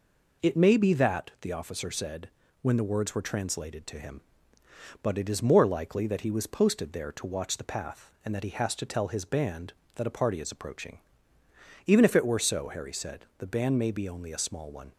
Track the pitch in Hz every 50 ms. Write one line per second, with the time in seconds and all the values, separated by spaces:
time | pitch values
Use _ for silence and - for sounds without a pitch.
0 | _ _ _ _ _ _ _ _ - 165 - 165 175 196 226 247 202 190 180 131
1 | 135 110 92 85 - - _ _ - 90 87 80 85 - 92 - - 87 - -
2 | 98 78 76 82 87 - _ _ _ _ _ _ - 131 120 117 110 98 104 107
3 | 107 101 - 110 92 - - 104 98 90 - 85 78 80 78 78 78 - - 76
4 | 71 69 71 69 _ _ _ _ _ _ _ _ _ _ - - - - - -
5 | - 110 95 98 98 101 107 - 117 120 160 208 143 98 90 80 80 - - -
6 | 107 107 104 92 - 110 104 110 - - - - 208 214 - - 85 78 85 85
7 | 76 73 - - - 92 92 95 92 - - - - - - 110 87 73 - -
8 | - - _ _ _ 107 104 101 107 101 - - 120 - - - - - - 117
9 | 101 95 - 104 92 _ - 147 151 104 85 80 87 90 - _ _ _ _ -
10 | 117 117 - - 131 120 95 80 73 - - _ - 71 65 - - - - -
11 | _ _ _ _ _ _ _ _ _ _ _ - - - - - _ - 196 220
12 | 233 190 - 170 - 120 117 107 - - 110 80 69 - - 85 69 69 69 -
13 | - 76 69 - - _ _ _ 98 90 - 117 120 131 135 123 113 113 104 107
14 | 101 92 87 87 87 82 78 - - - - 82 78 76 71 69 67 67 65